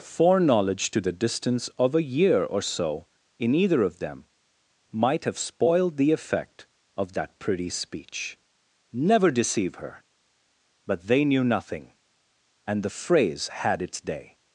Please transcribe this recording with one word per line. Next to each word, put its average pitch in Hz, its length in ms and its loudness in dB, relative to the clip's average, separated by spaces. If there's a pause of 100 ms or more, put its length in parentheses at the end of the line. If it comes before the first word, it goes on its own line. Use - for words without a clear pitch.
Foreknowledge 143 880 2
to 107 100 0
the 92 100 0
distance 117 560 -2 (100)
of 127 160 2
a 165 100 2
year 139 400 2
or 98 180 -2
so 80 460 -4 (300)
in 120 160 0
either 170 280 2
of 90 180 0
them 73 260 -10 (680)
might 120 340 0
have 101 140 -4
spoiled 170 600 0
the 143 140 4
effect - 540 -4 (320)
of 95 160 -6
that 80 260 -6
pretty 90 300 -4
speech. - 680 -10 (540)
Never 185 400 2
deceive 113 440 0
her! - 280 -14 (840)
But 92 220 -4
they 135 180 4
knew 135 180 2
nothing, 92 500 -4 (760)
and 104 160 -2
the 101 60 -4
phrase 98 580 0
had 95 340 -2
its - 200 -8
day. 73 360 -10 (160)